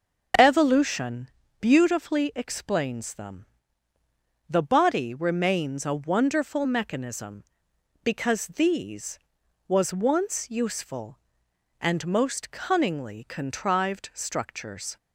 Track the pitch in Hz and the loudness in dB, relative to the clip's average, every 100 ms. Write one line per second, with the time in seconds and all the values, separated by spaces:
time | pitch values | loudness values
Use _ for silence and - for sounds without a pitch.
0 | _ _ _ - 262 302 285 262 285 - | _ _ _ 6 8 8 4 4 2 -4
1 | 123 120 127 _ _ _ 220 294 339 339 | -6 -6 -10 _ _ _ 4 6 6 2
2 | - 302 285 - - - - 190 135 120 | 0 -2 -2 -4 -8 -10 -2 -2 0 -6
3 | - - 101 95 - _ _ _ _ _ | -10 -12 -12 -14 -20 _ _ _ _ _
4 | _ _ _ _ _ 170 143 269 349 214 | _ _ _ _ _ 0 4 4 4 2
5 | 120 127 170 175 180 190 147 139 151 147 | -4 -2 -2 0 2 0 -2 -4 -4 -4
6 | 139 190 269 311 285 294 277 247 311 131 | 0 2 2 0 -2 -2 -2 -2 -4 -6
7 | 123 - 104 104 - _ _ _ _ _ | -8 -10 -10 -14 -20 _ _ _ _ _
8 | - 220 233 220 - - 330 311 98 107 | -4 -2 0 -2 -4 0 2 2 -4 -10
9 | - - _ _ _ _ - 190 180 185 | -12 -14 _ _ _ _ 0 2 2 0
10 | 233 320 403 - - 233 233 - - 131 | 2 2 0 -6 -6 -2 -2 -4 -8 -10
11 | 110 - _ _ _ _ _ _ 170 170 | -10 -16 _ _ _ _ _ _ -2 -2
12 | 165 202 262 - - - - 370 233 151 | 0 0 0 -2 -12 -14 0 2 2 -2
13 | 117 107 - - 135 - 202 185 190 196 | -8 -12 -12 -8 -6 -4 0 2 0 -4
14 | - - - 151 117 - 110 101 - - | -12 -12 -6 -6 -6 -10 -12 -10 -12 -14
15 | _ | _